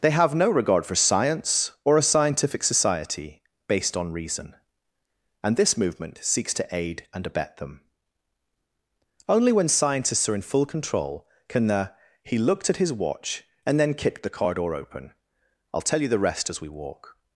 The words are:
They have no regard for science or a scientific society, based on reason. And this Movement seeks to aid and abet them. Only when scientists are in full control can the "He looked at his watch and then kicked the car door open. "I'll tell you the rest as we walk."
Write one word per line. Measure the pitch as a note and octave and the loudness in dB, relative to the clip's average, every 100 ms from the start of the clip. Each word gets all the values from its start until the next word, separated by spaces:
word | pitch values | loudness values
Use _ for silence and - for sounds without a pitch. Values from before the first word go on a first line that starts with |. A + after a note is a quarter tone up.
They | D#3 | 2
have | D#3 E3 | 4 2
no | D#3 G3+ | 4 2
regard | D#3+ G#2+ F#2 - | 2 4 2 2
for | |
science | F#2 - G2 C3 D#3+ - - - _ | 0 2 2 2 -2 -2 -2 -2 _
or | C#3+ | 4
a | D3+ C#3+ | 4 6
scientific | D#3 D3 C#3 C#3 - | 4 2 0 -2 -2
society, | - - G#2 E2+ D#2 - D2+ - _ _ - | 0 2 2 0 -4 -8 -10 -16 _ _ -2
based | G2 - | 0 0
on | F#2 F2 | -4 -4
reason. | E2 D#2+ - D2+ - _ _ _ _ _ _ _ _ | -6 -6 -8 -10 -20 _ _ _ _ _ _ _ _
And | G#2 A#2 | 0 2
this | G3+ - | 2 2
Movement | F#2 - E2 - | -2 -2 -12 -8
seeks | - - - | -4 -4 -2
to | - - | -6 -4
aid | F2 E2+ E2 - | -4 -4 -8 -10
and | F#2 | -10
abet | F2 E2 D2 - | -6 -4 -6 -8
them. | C#2 C#2+ _ _ _ _ _ _ _ _ _ _ _ _ _ _ - | -12 -12 _ _ _ _ _ _ _ _ _ _ _ _ _ _ 0
Only | G#3+ B3 | 4 4
when | G#3+ E3 | 4 2
scientists | - C#3+ C#3 B2+ A2+ - | 2 2 0 -2 -2 0
are | |
in | G2+ | -2
full | - C#3 | 0 0
control | C#3+ D#3+ C#3+ G2+ C#2 D2 _ _ - | 0 -4 -2 -2 -2 -8 _ _ -4
can | B2+ A2 | 0 2
the | G2+ G2 _ _ _ | 2 -2 _ _ _
"He | - A#2 | -4 0
looked | A#2+ F#3+ - | 2 2 0
at | F#3+ | 0
his | F3+ | 0
watch | A#2 D#2+ - - - _ _ | 0 -2 -4 -8 -10 _ _
and | - D3 | 0 2
then | D3+ | 2
kicked | C#3+ - - | 0 -2 -2
the | G2 | -10
car | - F2+ | -2 -2
door | F2+ E2+ | 0 -4
open. | D2+ - C2 C2+ _ _ _ _ _ _ | -4 -8 -14 -16 _ _ _ _ _ _
"I'll | - - | -4 0
tell | D#3 | 0
you | C#3 | 2
the | A2 | 2
rest | F#2+ - - | 2 0 -6
as | E2+ | -6
we | D#2 | -10
walk." | D2+ D2 C#2 - _ _ | -10 -12 -14 -20 _ _